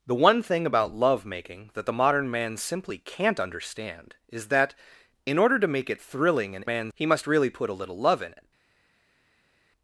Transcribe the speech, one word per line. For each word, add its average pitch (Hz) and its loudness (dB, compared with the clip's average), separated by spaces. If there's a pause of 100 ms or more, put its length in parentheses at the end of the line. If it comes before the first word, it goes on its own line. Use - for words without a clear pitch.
The 123 0
one 196 6
thing 170 -2
about 117 2
love 117 2
making 95 -12
that 107 -6
the 117 -2
modern 135 2
man 117 -4
simply 170 -8
can't 190 -4
understand 90 -10 (120)
is 113 -12
that, 139 4 (520)
in 143 0
order 240 4
to 202 2
make 135 -2
it 104 -4
thrilling 131 0
and 95 -12
man, 113 -4
he 156 -4
must 156 2
really 147 2
put 113 -4
a 101 -4
little 92 -8
love 139 2
in 87 -12
it. - -20 (1400)